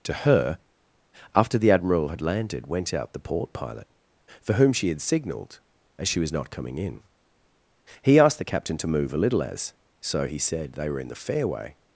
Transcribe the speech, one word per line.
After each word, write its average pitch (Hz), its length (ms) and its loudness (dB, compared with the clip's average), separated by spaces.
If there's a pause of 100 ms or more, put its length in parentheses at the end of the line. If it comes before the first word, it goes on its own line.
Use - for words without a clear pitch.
To - 100 -6
her, 78 460 2 (760)
after 110 220 4
the 107 140 6
admiral 87 380 4
had 80 120 -8
landed, 85 460 -4
went 87 260 -4
out 69 200 -6
the 71 60 -10
port - 340 -6
pilot, 57 340 -10 (540)
for - 120 -2
whom 131 200 6
she 98 160 0
had 76 120 -2
signalled, 92 580 -4 (400)
as - 80 -2
she - 120 0
was 80 120 0
not 76 180 -4
coming 64 280 -8
in. 85 240 -8 (1000)
He 139 180 8
asked 147 180 6
the - 80 -8
captain - 320 -4
to - 100 -6
move 73 260 0
a 71 40 -2
little 101 260 0
as, - 300 -10 (260)
so 71 260 -4
he 73 120 -8
said, 76 360 -4
they 73 160 -6
were 71 100 -4
in 64 100 -10
the 60 60 -12
fairway. 90 600 -6 (200)